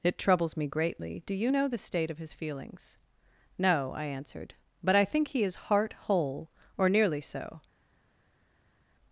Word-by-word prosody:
It 175 +1 +2
troubles 170 -4 +3
me 150 -1 -1
greatly. 150 - -3
Do 195 - -3
you 230 +7 +1
know 275 +1 +3
the 240 -4 -3
state 165 -4 -2
of 160 - -8
his 160 -2 -9
feelings?" 150 -4 -9 0.6
"No," 170 -8 +3
I 150 - -4
answered, 135 -2 -8 0.3
"but 190 +1 +3
I 200 0 +8
think 305 +8 0
he 255 -6 0
is 185 -3 -3
heart 210 +1 +3
whole, 160 -6 0 0.3
or 190 -1 +4
nearly 195 -7 +4
so. - - -8
175 Hz, 165 wpm, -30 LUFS, 150-200 Hz, 0.6 s, I